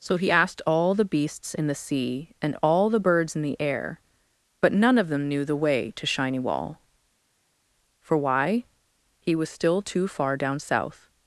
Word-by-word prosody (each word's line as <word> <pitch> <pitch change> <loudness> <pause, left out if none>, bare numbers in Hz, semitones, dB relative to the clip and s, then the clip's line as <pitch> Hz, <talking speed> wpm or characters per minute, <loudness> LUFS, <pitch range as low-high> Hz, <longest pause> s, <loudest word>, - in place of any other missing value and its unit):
So 185 - -1
he 190 - +1
asked 175 +2 +4
all 165 +4 +3
the 210 -2 +1
beasts 155 +2 -3
in 160 -3 -2
the 145 - -1
sea, 135 +1 -4
and 150 -2 -2
all 170 +7 +4
the 220 -3 0
birds 170 -2 +3
in 155 - -2
the 145 -2 -4
air, 145 -2 -3 0.6
but - - +5
none 235 +5 +5
of 210 -8 +2
them 145 0 -2
knew 140 0 -1
the 145 0 -2
way 150 -3 +1
to - - -10
Shiny 130 -2 0
Wall. 130 - -4 1.2
For 160 -1 0
why? 145 - +1 0.5
He 170 - 0
was 160 0 -2
still 170 +4 +1
too 185 -2 -2
far 140 -7 -2
down 140 0 -2
south. - - -3
155 Hz, 185 wpm, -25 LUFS, 140-180 Hz, 1.2 s, but